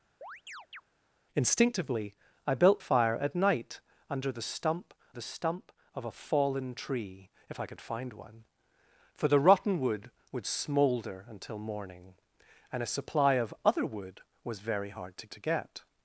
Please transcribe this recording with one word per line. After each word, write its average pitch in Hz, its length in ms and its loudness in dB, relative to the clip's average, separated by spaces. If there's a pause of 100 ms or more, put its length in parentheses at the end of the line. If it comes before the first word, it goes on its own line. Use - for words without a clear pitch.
(1400)
Instinctively 135 760 2 (320)
I 135 80 2
built 185 280 6
fire 117 400 4
at 143 180 -2
night 175 440 0 (300)
under 135 220 -2
the 117 100 -8
stump - 520 -4 (180)
the 113 100 -10
stump - 500 -4 (220)
of 123 100 -6
a 113 80 -6
fallen 135 640 0
tree, 98 560 -6 (200)
if - 80 -10
I 117 80 -4
could - 180 -10
find 123 300 -6
one; 107 320 -16 (720)
for 147 140 0
the 143 100 8
rotten 185 400 6
wood 110 320 -2 (180)
would 120 160 -6
smoulder 123 840 0
until 107 280 -10
morning, 95 580 -8 (580)
and 120 100 -2
a - 120 -4
supply 139 400 2
of 117 180 -2 (100)
other 247 220 2
wood 98 340 -8 (240)
was 113 160 -4
very 101 300 -2
hard 95 260 -10
to - 120 -16
to 104 120 -16
get. - 420 -4 (220)